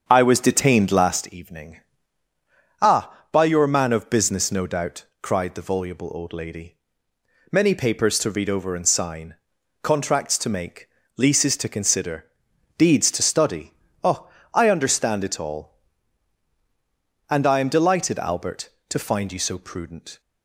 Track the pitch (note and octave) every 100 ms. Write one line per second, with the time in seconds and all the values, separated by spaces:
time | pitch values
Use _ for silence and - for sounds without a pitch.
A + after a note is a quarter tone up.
0 | _ B2+ B2 B2 B2+ - C#3 A#2 F#2+ F#2+
1 | F2+ - - F2+ E2+ E2 D#2 F#2 _ _
2 | _ _ _ _ _ _ _ _ G#3+ C#3+
3 | - - _ D3+ D#3+ D#3 C#3+ C#3+ C3 A2+
4 | - A#2+ G2+ F#2+ - G2 F2+ F2+ F2 -
5 | _ _ - G2+ F2+ F2+ F2 F#2+ F2+ F2
6 | F2 E2+ E2+ E2+ E2 E2 E2 _ _ _
7 | _ _ _ _ _ F3 G#3 F#3 B2 G#2+
8 | A2 - A2+ G2+ G2+ G2 F#2 F2 F2 -
9 | F2 D#2+ E2 E2 _ _ _ _ - D3+
10 | C#3+ C#3+ - - A#2+ F#2+ F2 - - _
11 | _ - C3+ C#3 C#3+ - A#2 G#2+ G2+ G2
12 | F2+ D#2+ _ _ _ _ _ - E3+ C3
13 | - - - - D3 E2+ D2+ _ _ _
14 | F#3 - - _ _ - A3+ F3+ F3 -
15 | A#2+ G#2 F#2+ - D#2 D2+ D2+ _ _ _
16 | _ _ _ _ _ _ _ _ _ _
17 | _ _ _ D3 C#3+ C3+ C3+ D#3+ E3+ F#3+
18 | - A2 - F2 F#2 - - _ _ -
19 | - G#2 G2 F2+ - F#2 - F#2 D#2+ E2
20 | - - _ _